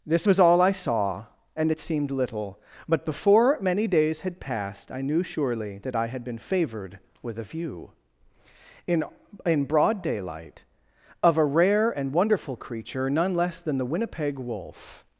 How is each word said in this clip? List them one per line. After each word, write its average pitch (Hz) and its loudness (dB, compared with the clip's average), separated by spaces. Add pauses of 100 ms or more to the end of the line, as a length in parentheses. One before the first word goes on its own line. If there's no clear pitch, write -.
This 160 2
was 190 4
all 175 8
I 190 4
saw, 107 -2 (320)
and 156 0
it 156 -2
seemed 147 -2
little; 110 -4 (280)
but 160 0
before 220 4
many 196 0
days 156 2
had 180 -8
passed 104 -6
I 135 -6
knew 151 0
surely 113 -4
that 123 -4
I 113 0
had 123 -6
been 120 -8
favored 110 -4 (240)
with 113 -6
a 113 -6
view, 107 -8 (960)
in 170 2 (420)
in 156 2
broad 160 2
daylight, 90 -6 (580)
of 160 6
a 156 6
rare 196 4
and 139 -4
wonderful 175 0
creature, 123 -6
none 170 0
less 175 -2
than 143 -2
the 131 -2
Winnipeg 147 -4
Wolf. 107 -10 (140)